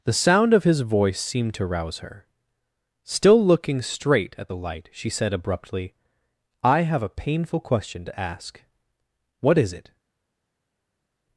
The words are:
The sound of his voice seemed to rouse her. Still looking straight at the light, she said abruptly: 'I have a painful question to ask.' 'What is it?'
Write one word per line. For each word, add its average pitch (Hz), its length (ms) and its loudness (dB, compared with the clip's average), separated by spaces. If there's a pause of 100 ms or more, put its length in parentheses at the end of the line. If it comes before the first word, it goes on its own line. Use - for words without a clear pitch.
The 117 100 0
sound 214 420 4
of 196 80 4
his 160 180 2
voice 101 380 2
seemed 113 360 -4
to 98 100 -4
rouse 85 340 -6
her. - 260 -16 (760)
Still 214 400 6
looking 151 400 2
straight 131 520 -2
at 101 140 -12
the 95 80 -10
light, 85 380 -8
she - 160 -8
said 107 240 -2
abruptly: 92 600 -6 (720)
'I 139 200 4
have 160 200 -2
a 98 140 -8
painful 160 420 -4
question 98 460 -4
to - 140 -12
ask.' - 420 -10 (800)
'What 156 160 4
is 101 160 0
it?' - 180 -18 (1500)